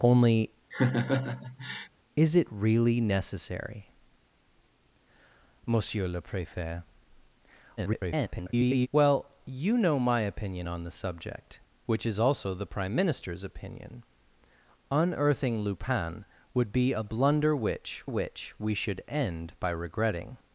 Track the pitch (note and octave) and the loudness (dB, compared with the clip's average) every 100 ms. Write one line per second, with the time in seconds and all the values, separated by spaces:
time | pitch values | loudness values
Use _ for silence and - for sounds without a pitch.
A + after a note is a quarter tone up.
0 | A#2+ B2 A#2+ A2+ A2 _ _ - B2 B2+ | 8 8 8 6 2 _ _ 0 2 2
1 | C3 C3 B2 B2 - - - - - _ | 2 0 -2 -8 -12 -14 -12 -12 -14 _
2 | _ - D#3+ E3+ - G#2 G#2+ A2+ A#2 A#2 | _ 2 4 4 2 0 4 6 4 4
3 | A2 G2 - F#2+ - F#2 - G#2+ - _ | 2 2 0 -6 -6 -6 -8 -12 -16 _
4 | _ _ _ _ _ _ _ _ _ _ | _ _ _ _ _ _ _ _ _ _
5 | _ _ - _ _ _ - A#2 - G#2+ | _ _ -20 _ _ _ 0 0 0 -2
6 | F#2 F2 - G2 E2+ - E2 E2+ - _ | -2 -4 -4 -6 -6 -6 -6 -6 -10 _
7 | _ - _ _ _ - - - F#2+ G#2+ | _ -20 _ _ _ -20 -16 -6 -4 -2
8 | F#2 D#3 A2 - F2+ A#2+ B2 C3 B2 D3+ | -2 -2 -2 -6 -2 0 2 2 2 4
9 | C#3+ C#3 - _ - C3 E3+ B3 F#3+ C#3+ | 4 2 -2 _ -12 -4 0 2 2 2
10 | B2 A#2+ G#2 - G2+ F2+ F2 F2 E2+ - | 2 2 0 -2 -6 -4 -4 -4 -6 -6
11 | F#2+ E2+ - - _ - _ _ - A2+ | -6 -6 -10 -12 _ -20 _ _ -4 -2
12 | A#2 G2+ A#2+ C#3+ G2 F#2 G2 - F#2+ B2 | 0 2 2 2 -4 -6 -6 -4 -2 0
13 | F#3+ - - F2 F#2+ - G2 G2 - B2 | 0 -2 -6 -8 -10 -10 -12 -14 -14 -16
14 | - _ _ _ _ _ _ _ _ D3 | -20 _ _ _ _ _ _ _ _ 0
15 | F3 - D3 C#3 B2+ A2+ G2+ G2 - B2 | 2 2 2 2 0 0 -2 -2 -2 -2
16 | E2 F2 - - _ B2 A2+ B2+ B2 A2 | -2 -6 -14 -20 _ -2 0 2 2 0
17 | G#2 A2+ C#3 D3+ D3+ D3 G#2+ F2 - - | -4 2 4 4 2 2 0 -2 -8 -10
18 | - A2+ F2 - - - G#2+ G#2 - F#2 | -4 -2 -2 -6 -16 -4 -2 0 -2 -4
19 | - D3 A2+ E2 E2 - F2+ E2 E2+ - | -4 -2 -2 -2 -8 -4 -4 -2 -4 0
20 | A2 F2 G#2 C3 _ | 0 0 -8 -16 _